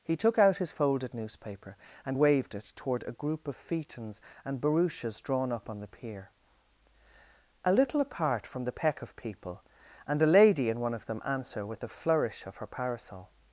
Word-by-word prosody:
He 165 Hz, 0 st, -1 dB
took 225 Hz, +6 st, +3 dB
out 195 Hz, -3 st, +7 dB
his 180 Hz, -5 st, 0 dB
folded 135 Hz, -4 st, 0 dB
newspaper 105 Hz, -3 st, -9 dB, 0.3 s
and 130 Hz, -1 st, -3 dB
waved 145 Hz, -4 st, +4 dB
it 105 Hz, +1 st, -11 dB
toward 125 Hz, -2 st, -3 dB
a -, -, -7 dB
group 150 Hz, +5 st, -5 dB
of 140 Hz, -, -4 dB
phaetons 120 Hz, -9 st, -6 dB, 0.2 s
and 135 Hz, -2 st, -5 dB
barouches 150 Hz, -7 st, +1 dB
drawn 130 Hz, -2 st, -1 dB
up 115 Hz, -2 st, -5 dB
on 105 Hz, -1 st, -8 dB
the 105 Hz, -, -10 dB
pier 100 Hz, -3 st, -12 dB, 1.3 s
a 180 Hz, -, +5 dB
little 270 Hz, +6 st, +4 dB
apart 160 Hz, -, -1 dB
from 125 Hz, -1 st, -7 dB
the 125 Hz, -, -2 dB
peck 150 Hz, -1 st, -1 dB
of -, -, -12 dB
people, 95 Hz, -6 st, -10 dB, 0.4 s
and 145 Hz, +2 st, 0 dB
a 155 Hz, -, +7 dB
lady 185 Hz, -, +8 dB
in 115 Hz, +1 st, -1 dB
one 120 Hz, 0 st, -1 dB
of 115 Hz, -, -7 dB
them 110 Hz, -1 st, -5 dB
answer 130 Hz, -6 st, -1 dB
with 110 Hz, +1 st, -9 dB
a -, -, -4 dB
flourish 160 Hz, -12 st, 0 dB
of 95 Hz, -, -12 dB
her 105 Hz, -, -9 dB
parasol. 115 Hz, -6 st, -5 dB
130 Hz, 190 wpm, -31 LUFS, 110-155 Hz, 1.3 s, lady